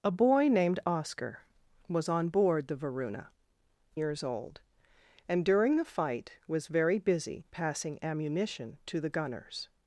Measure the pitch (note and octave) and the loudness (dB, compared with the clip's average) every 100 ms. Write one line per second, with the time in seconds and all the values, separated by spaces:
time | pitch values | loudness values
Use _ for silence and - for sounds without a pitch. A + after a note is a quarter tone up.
0 | G#3 F3+ B3 C4+ D4 G#3+ F3 F3+ F3 E3+ | -2 4 4 6 6 4 4 2 0 -2
1 | D3+ - A#2+ - _ _ _ _ - E3+ | -4 -8 -8 -8 _ _ _ _ -4 -2
2 | D#3+ E3+ E3+ F#3+ F#3+ D#3 C#3 C#3+ C#3+ C3 | 0 0 2 4 4 2 -2 -6 -4 -4
3 | B2 G2+ - _ _ _ _ _ _ - | -4 -6 -12 _ _ _ _ _ _ -4
4 | D#3 D3 C3+ A2+ - - _ _ _ _ | -4 -2 -4 -6 -8 -16 _ _ _ _
5 | _ _ - F3 F3 G3 A#3 D#4 E4 - | _ _ -2 0 4 4 4 2 0 -2
6 | D#3 A#2+ - - - D#3+ - D#3+ D#3+ G#3 | -2 -4 -8 -20 -4 -4 0 0 2 2
7 | G3 E3+ - - - - D#3+ D3 D#3 D3 | 2 0 -2 -12 -12 -6 -4 -4 -8 -6
8 | D#3 D3+ D3+ D#3+ G#3+ - A#2 C3+ - E3 | -4 -2 -2 -2 -2 -6 -12 -14 -6 -4
9 | D3+ E3 D3 A2+ - - - _ | -2 -4 -4 -8 -12 -14 -14 _